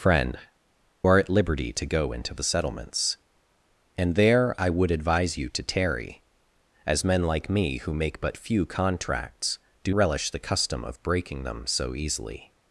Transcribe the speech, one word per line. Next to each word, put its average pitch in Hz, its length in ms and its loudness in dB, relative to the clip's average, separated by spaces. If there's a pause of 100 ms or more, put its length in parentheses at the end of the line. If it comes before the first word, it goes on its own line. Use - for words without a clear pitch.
Friend, 67 340 4 (720)
are 92 140 8
at 95 100 0
liberty 80 420 2
to - 140 -4
go 71 260 0
into 58 220 -8
the - 100 -8
settlements, - 720 -2 (840)
and 90 180 2
there 120 420 6
I 92 120 2
would 87 220 2
advise 82 460 2
you 67 100 -4
to - 160 -4
tarry, 80 580 -2 (640)
as 78 200 0
men 92 180 4
like 80 260 0
me 87 280 2
who 78 160 -4
make 78 260 -2
but 71 160 -4
few 101 300 0
contracts, - 920 -4 (240)
do 95 140 0
relish 87 340 2
the - 180 -8
custom 65 380 -4
of - 180 -12
breaking 80 420 -2
them 58 220 -8
so 64 280 -4
easily." 69 580 -6 (180)